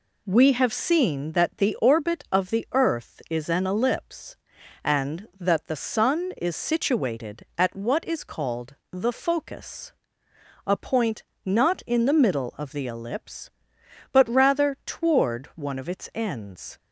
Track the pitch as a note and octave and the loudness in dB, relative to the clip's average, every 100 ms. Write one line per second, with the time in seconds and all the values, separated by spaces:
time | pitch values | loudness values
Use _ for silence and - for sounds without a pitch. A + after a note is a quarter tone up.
0 | _ _ - G3+ C4+ B3 B3+ - - E4+ | _ _ 2 6 6 4 0 -2 0 2
1 | A3 C#3+ D3+ D#3+ F3 _ G3+ - A#3+ D#4 | 2 0 -2 0 0 _ -2 4 4 4
2 | D#4+ E4 - G3 F#3+ A3+ - C4 A#3 A#2+ | 2 -4 0 0 2 -4 0 2 2 0
3 | - - - D#3+ D#3 E3+ F#3+ G#3 B3+ G3 | -6 -20 -4 -4 0 0 0 0 0 -2
4 | _ - - - _ _ - - - C#3+ | _ -20 -20 -20 _ _ -20 -6 0 0
5 | C3+ E3 G#3+ F#3+ F3+ E3 - D#3 - - | 0 -6 -12 _ 0 0 -2 -8 -4 0
6 | A#3 D#4 F#4 - F3 - - - - A#3 | 2 0 -4 -4 -4 -4 -4 -4 0 0
7 | C3+ A2+ A2 G#2 - - F3+ F#3+ G3+ D4+ | -2 -4 -10 -12 -12 -2 -2 0 -2 -2
8 | - E4 - - C3+ A#2+ A#2+ - _ F#3 | -2 -6 -6 -6 -4 -4 -8 -18 _ -4
9 | A3 - - E4+ - - - - - _ | -4 -4 -4 -4 -4 -14 -12 -16 -18 _
10 | _ _ _ _ - - - G3+ - B3+ | _ _ _ _ -20 -12 -4 -4 0 0
11 | A#3 G#3+ _ _ - G#3 D4 F#4 - A#3+ | 0 -4 _ _ -2 2 2 0 -2 0
12 | A#3 D#4 A3+ D3 B2+ - C#3+ D3 C3 A#2 | 2 4 4 2 -4 -6 -6 -4 -6 -6
13 | A#2 F3+ - - - _ _ _ _ - | -6 -8 -10 -18 -18 _ _ _ _ -20
14 | - C4 B3+ A#3+ C4+ C#4 C#4+ C4+ - - | 2 4 4 4 4 4 0 -2 -12 -2
15 | E4 D4 C3+ A#2+ C3+ - C#3+ C3+ C3 F#3 | 2 4 2 -2 -8 -8 -4 -4 -4 -8
16 | - - A3+ B2+ - F3+ - - _ | -8 -6 -4 -4 -8 -12 -16 -18 _